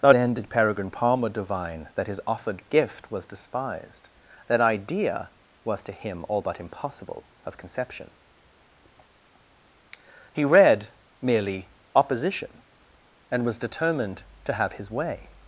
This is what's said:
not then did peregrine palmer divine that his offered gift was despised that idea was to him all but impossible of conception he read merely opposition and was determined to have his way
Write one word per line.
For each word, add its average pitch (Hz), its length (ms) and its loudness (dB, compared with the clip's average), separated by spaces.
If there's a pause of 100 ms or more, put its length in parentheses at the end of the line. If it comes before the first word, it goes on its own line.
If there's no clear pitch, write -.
not 139 120 10
then 123 240 6
did 113 160 -6
peregrine 107 400 2
palmer 120 380 0
divine 92 640 -6
that 98 140 -4
his 98 180 -6
offered 101 440 -6
gift 143 400 0
was 98 140 -8
despised - 840 -10 (400)
that 117 120 2
idea 113 720 0 (340)
was 104 200 -4
to - 80 -12
him 87 360 -10
all 104 140 -2
but 90 160 -6
impossible - 680 -12 (180)
of - 100 -12
conception - 540 -10 (2250)
he 151 100 0
read 139 440 8 (340)
merely 101 480 0 (240)
opposition - 680 0 (680)
and 120 140 0
was 113 140 -2
determined 123 640 -2 (220)
to 127 100 -2
have 101 180 0
his 98 180 -12
way 135 400 -6 (160)